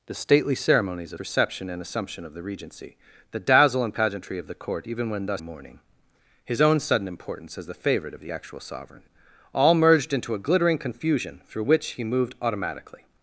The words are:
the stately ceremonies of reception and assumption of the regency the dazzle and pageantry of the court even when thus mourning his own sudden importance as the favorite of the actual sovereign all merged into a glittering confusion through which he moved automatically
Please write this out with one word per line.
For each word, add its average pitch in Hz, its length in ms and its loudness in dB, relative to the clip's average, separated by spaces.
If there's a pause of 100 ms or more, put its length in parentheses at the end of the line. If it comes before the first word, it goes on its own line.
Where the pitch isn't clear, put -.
the 104 80 -8
stately 147 400 4
ceremonies 95 580 0
of 85 80 -10
reception 98 480 -2
and 90 140 -6
assumption 92 440 -6
of 76 100 -14
the 85 80 -8
regency 87 520 -12 (360)
the 110 80 -6
dazzle 131 440 6
and 107 80 -2
pageantry 101 460 -2
of 80 80 -8
the 90 80 -10
court 87 320 -6
even 117 240 -4
when 101 160 -4
thus 95 160 -4
mourning 69 400 -14 (640)
his 120 180 0
own 156 160 6
sudden 107 300 0
importance 87 500 -10
as 87 80 -10
the 87 80 -10
favorite 87 400 -2
of 76 60 -16
the 78 120 -10
actual 78 300 -10
sovereign - 400 -12 (540)
all 147 200 6
merged 160 380 6
into 117 220 -2
a 101 40 -2
glittering 165 380 2
confusion 127 720 -2
through 110 160 -6
which 147 280 2
he 120 120 -6
moved 120 380 0
automatically 95 640 -4 (160)